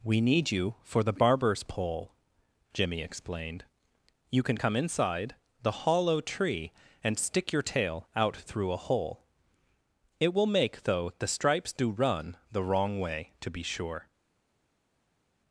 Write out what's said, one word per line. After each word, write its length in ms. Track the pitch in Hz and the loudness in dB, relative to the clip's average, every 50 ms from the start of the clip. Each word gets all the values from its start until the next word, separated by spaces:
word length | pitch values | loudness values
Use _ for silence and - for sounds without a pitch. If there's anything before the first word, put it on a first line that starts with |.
| - | 0
"We 160 | 110 110 110 | 2 2 4
need 300 | 113 123 139 170 151 - | 4 4 4 4 2 2
you 280 | 107 92 90 101 - _ | 0 0 0 -2 -4 _
for 220 | _ - - 117 107 | _ 0 2 2 2
the 100 | 110 104 | 2 4
barber's 480 | - 117 120 131 135 127 110 101 - | 6 6 6 6 6 4 2 2 0
pole," 540 | - - - - 92 85 82 80 - - _ _ _ _ _ _ _ _ _ _ _ _ - | -4 -8 -6 -4 -2 -2 -2 -4 -8 -10 _ _ _ _ _ _ _ _ _ _ _ _ 0
Jimmy 300 | - 98 87 87 82 80 | 0 0 0 0 -4 -6
explained. 640 | 85 - - - - 87 82 80 80 82 - - _ _ _ _ _ _ _ _ _ _ _ _ _ | -8 -10 -12 -8 -8 -6 -6 -6 -6 -8 -10 -12 _ _ _ _ _ _ _ _ _ _ _ _ _
"You 100 | - 127 | 0 0
can 160 | 123 - 117 | 2 2 -2
come 220 | - - 113 104 | 0 0 0 2
inside 580 | 117 156 170 - - 123 92 85 87 101 120 - _ _ _ _ _ | 0 -2 -2 -2 -2 0 0 0 -4 -4 -6 -10 _ _ _ _ _
the 220 | - 110 - - - | -4 -4 -4 0 0
hollow 380 | 160 160 180 180 170 160 156 | 2 2 2 2 2 0 0
tree 500 | - - - - 196 170 107 82 78 71 _ - - - _ _ - | -2 -6 -4 -2 -2 -2 -2 -4 -6 -10 _ -20 -20 -20 _ _ -2
and 160 | 113 110 - | -2 0 0
stick 320 | - - - 185 - - | -4 -2 -2 -2 -2 0
your 120 | - 147 - | -2 -2 -2
tail 440 | - - 131 104 87 80 82 - _ _ | 0 0 0 0 0 -2 -6 -10 _ _
out 220 | 110 110 104 - | 0 0 0 0
through 340 | - - - - 107 98 92 | -4 -16 -8 -4 -2 0 0
a 120 | 90 90 - | -2 -4 0
hole. 420 | - 135 110 85 78 - - _ _ _ _ _ _ _ _ _ _ _ _ _ _ _ _ _ _ _ _ | -2 0 0 0 -4 -8 -12 _ _ _ _ _ _ _ _ _ _ _ _ _ _ _ _ _ _ _ _
It 120 | 156 175 175 | 0 2 4
will 140 | 202 214 | 2 2
make 360 | 214 202 190 135 110 - - - | 4 4 2 2 2 -2 -4 -2
though 280 | - 98 87 87 85 - _ | 0 0 0 0 -4 -4 _
the 80 | - | -4
stripes 460 | - - - - 143 147 175 - - - | -4 -2 2 2 2 2 2 -2 -8 -4
DO 160 | - 131 117 | -2 -2 -2
run 480 | 101 107 131 131 104 80 78 85 90 - _ _ | 0 0 0 0 0 -2 -4 -8 -12 -14 _ _
the 140 | 107 101 92 | -2 -2 0
wrong 380 | 92 95 95 98 101 101 98 | 2 2 2 2 0 0 -2
way, 320 | 92 85 78 78 - - _ _ | -2 -2 -4 -6 -8 -10 _ _
to 100 | - - | -10 -8
be 100 | 82 87 | -8 -6
sure." 460 | 82 - - - 90 82 82 80 - _ _ _ _ _ _ _ _ _ _ _ _ _ _ _ _ _ _ _ _ _ _ _ _ _ _ _ _ _ | -6 -6 -6 -6 -6 -6 -6 -10 -12 _ _ _ _ _ _ _ _ _ _ _ _ _ _ _ _ _ _ _ _ _ _ _ _ _ _ _ _ _